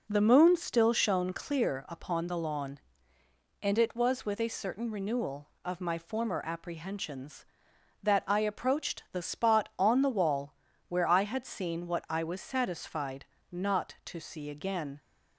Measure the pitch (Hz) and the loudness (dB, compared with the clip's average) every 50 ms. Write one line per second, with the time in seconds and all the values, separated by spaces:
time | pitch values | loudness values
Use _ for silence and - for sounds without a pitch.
0 | _ - 208 208 208 214 240 285 320 349 359 330 - - - 240 220 226 233 - | _ 0 0 2 6 8 8 10 10 8 6 4 0 0 2 4 4 4 4 2
1 | - 220 190 180 180 185 185 - - - 285 277 233 165 135 135 139 - 165 - | 0 2 2 0 0 -2 -4 -6 -6 -2 0 2 2 0 0 -2 -6 -10 -12 -10
2 | - - 175 165 170 175 175 170 165 156 151 147 143 135 139 - _ _ _ _ | -4 -4 -2 -2 -2 -2 -4 -4 -2 -4 -4 -4 -6 -6 -10 -14 _ _ _ _
3 | _ _ _ _ _ _ _ _ _ _ _ _ - 202 202 220 233 226 - 226 | _ _ _ _ _ _ _ _ _ _ _ _ -2 0 2 2 2 2 2 0
4 | 240 247 262 - - 220 202 202 226 233 - - - 196 - - 240 226 214 202 | 0 0 0 0 -4 -6 -2 -2 -2 -4 -4 -6 -6 -6 -6 -4 -6 -6 -4 -4
5 | 190 202 233 247 202 139 135 143 147 _ _ _ _ 180 180 170 180 170 165 165 | -4 -2 -2 -2 -2 -4 -6 -8 -12 _ _ _ _ -8 -6 -4 -4 -4 -4 -4
6 | - - - 220 233 226 180 151 - 156 170 165 - 175 170 156 160 190 202 196 | -6 -6 -4 -4 -2 -2 -2 -4 -4 -4 -8 -8 -8 -10 -10 -8 -8 -8 -6 -6
7 | - - 143 131 131 151 - - - _ _ _ _ _ _ _ _ _ _ _ | -8 -8 -8 -10 -10 -12 -14 -20 -20 _ _ _ _ _ _ _ _ _ _ _
8 | - 208 202 196 - - 202 214 214 214 208 - - 254 269 302 - - - - | 0 2 2 2 2 2 0 2 2 0 -2 -2 0 0 0 0 -2 -6 -8 -8
9 | - _ - 180 170 - - _ - 226 220 220 202 - _ - 185 214 240 269 | -14 _ -8 -6 -6 -6 -4 _ 4 4 4 4 2 0 _ 2 2 4 4 4
10 | 269 277 233 208 175 156 143 139 143 143 _ _ _ _ _ _ _ _ 175 180 | 2 2 2 2 2 2 2 -2 -4 -10 _ _ _ _ _ _ _ _ 0 0
11 | 170 156 175 190 202 202 226 262 - - - - 190 170 170 165 175 170 175 165 | 4 4 4 4 4 0 -4 -6 -6 -8 -8 -6 -4 -4 -2 -4 -2 -2 -2 -2
12 | - - 160 165 165 160 180 180 - - - 262 254 208 170 - - - - 160 | -2 -2 -2 -2 -2 -2 -4 -6 -8 -6 -2 -2 -2 -2 -4 -8 -10 -8 -6 -4
13 | 143 135 135 139 - _ _ _ _ _ 175 175 190 202 202 175 - - - _ | -4 -4 -6 -10 -14 _ _ _ _ _ -6 -4 0 0 0 0 0 -4 -14 _
14 | _ - - 165 - - - 156 147 147 147 147 185 190 196 175 151 143 139 147 | _ -12 -12 -10 -12 -10 -10 -8 -8 -8 -8 -6 -6 -4 -2 -2 -4 -4 -8 -12
15 | _ _ _ _ _ _ _ | _ _ _ _ _ _ _